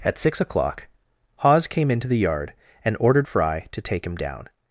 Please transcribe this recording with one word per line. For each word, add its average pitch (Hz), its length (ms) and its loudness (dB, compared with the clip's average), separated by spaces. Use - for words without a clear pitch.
At 95 140 -2
six - 240 0
o'clock - 460 -4
Hawes 151 300 4
came 151 240 0
into 117 160 -2
the 127 100 2
yard 78 360 -2
and 107 160 -2
ordered 139 280 4
Fry 80 460 0
to - 100 -8
take - 260 -4
him 87 100 -6
down. 69 320 -8